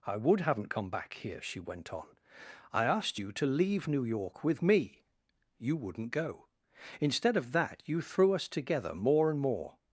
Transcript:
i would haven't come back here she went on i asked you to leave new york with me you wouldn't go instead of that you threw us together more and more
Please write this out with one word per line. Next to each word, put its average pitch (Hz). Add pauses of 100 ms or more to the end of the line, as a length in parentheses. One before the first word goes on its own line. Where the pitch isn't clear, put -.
i 101
would 165
haven't 143
come 101
back 95
here -
she -
went 87
on - (540)
i 110
asked 175
you 104
to 143
leave 180
new 139
york 107
with 156
me 170 (540)
you 131
wouldn't 113
go 151 (540)
instead 208
of 123
that 165
you 160
threw 190
us -
together 127
more 151
and 147
more 104 (140)